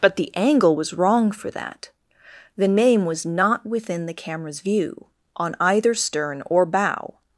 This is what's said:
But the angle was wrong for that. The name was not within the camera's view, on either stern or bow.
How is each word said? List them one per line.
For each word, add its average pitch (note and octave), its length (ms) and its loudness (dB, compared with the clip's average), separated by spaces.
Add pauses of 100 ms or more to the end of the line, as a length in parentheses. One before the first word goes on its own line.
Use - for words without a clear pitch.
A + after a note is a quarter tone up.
But G3 140 4
the - 200 -4
angle G3 400 4
was D3+ 200 -2
wrong G3+ 400 2
for - 180 -10
that. - 400 -12 (640)
The G3 120 0
name G#3+ 360 4
was E3 220 -4
not F#3+ 400 0
within G3+ 400 -6
the E3 80 -10
camera's D#3+ 460 -10
view, G3 460 -2 (280)
on E3+ 240 -6
either G#3+ 340 2
stern D3 540 -4
or F3 180 4
bow. F#3+ 540 -4 (180)